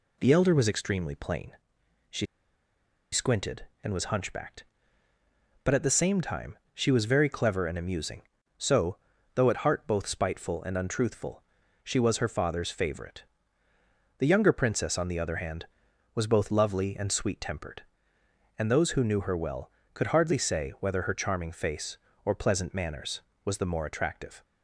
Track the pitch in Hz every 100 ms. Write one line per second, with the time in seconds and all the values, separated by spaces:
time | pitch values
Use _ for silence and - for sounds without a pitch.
0 | _ _ 120 160 185 156 107 - - 95
1 | 80 71 - 78 - - _ _ _ _
2 | _ - 104 _ _ _ _ _ _ _
3 | _ - - 110 - - - _ 110 92
4 | - 104 - - - - - _ _ _
5 | _ _ _ _ _ _ - 135 139 -
6 | 175 196 - 76 60 - _ - - 127
7 | 107 135 151 - 117 95 85 87 87 87
8 | - 57 _ _ _ _ - 131 85 -
9 | _ _ _ - 127 - 147 - - 104
10 | - - 95 - - 85 90 95 92 -
11 | 117 - - - _ _ _ _ - 135
12 | 117 110 117 - 87 82 85 - 85 67
13 | - - _ _ _ _ _ _ _ _
14 | _ _ 135 202 196 - 123 101 85 -
15 | 90 85 82 82 82 80 - _ _ _
16 | _ - 110 110 101 107 107 95 98 98
17 | 98 - 101 - - 78 - - - _
18 | _ _ _ _ _ - 110 131 170 -
19 | 113 104 95 87 80 65 - _ _ -
20 | - 156 160 139 - 85 69 - 98 92
21 | 85 98 - 92 82 - 82 76 - -
22 | _ _ - 98 120 95 87 95 85 73
23 | - - _ _ - 98 92 82 76 -
24 | 78 - - - _ _